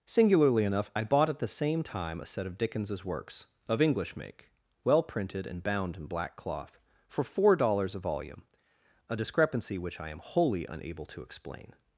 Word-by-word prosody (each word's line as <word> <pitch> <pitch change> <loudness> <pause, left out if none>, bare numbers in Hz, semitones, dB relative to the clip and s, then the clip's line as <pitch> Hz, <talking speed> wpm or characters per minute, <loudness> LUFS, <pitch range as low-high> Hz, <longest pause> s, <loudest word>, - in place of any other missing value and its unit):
Singularly 160 - +6
enough, 100 0 -1
I 105 - 0
bought 140 +7 +5
at 150 -1 -3
the - - -2
same 155 +2 -1
time 85 - -6
a - - -10
set 95 - -6
of 90 -1 -10
Dickens's 105 -3 -3
works, 90 - -7 0.2
of 115 +5 +1
English 155 -3 +2
make, - - -14 0.3
well 160 - +6
printed 95 - -5
and 90 -1 -9
bound 100 -3 -2
in 75 -4 -11
black - - -5
cloth, - - -8 0.3
for - - -2
four 200 0 +6
dollars 100 - +1
a - - -6
volume, - - -6 0.7
a 115 - -3
discrepancy 110 - +1
which 90 -1 -7
I 80 - -8
am 75 - -10
wholly 135 - +1
unable 80 -3 -10
to - - -12
explain. 60 - -14
105 Hz, 185 wpm, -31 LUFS, 95-150 Hz, 0.7 s, Singularly